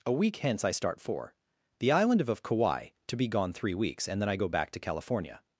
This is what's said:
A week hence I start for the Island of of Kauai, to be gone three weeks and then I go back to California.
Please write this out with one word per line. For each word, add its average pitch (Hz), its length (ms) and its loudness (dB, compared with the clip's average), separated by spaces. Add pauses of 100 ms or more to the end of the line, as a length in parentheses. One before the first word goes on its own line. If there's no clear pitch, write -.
A 123 80 0
week 202 260 2
hence 117 280 0
I 95 60 4
start 87 320 -2
for 71 340 -6 (440)
the 123 120 4
Island 208 300 4
of 120 80 0
of 107 140 -2
Kauai, 92 460 0 (180)
to 120 100 -4
be 123 100 0
gone 101 240 0
three 95 220 -2
weeks 92 340 -2
and 98 140 -2
then 101 80 2
I 98 80 0
go 98 140 0
back 80 220 0
to - 80 -10
California. 80 600 -4 (200)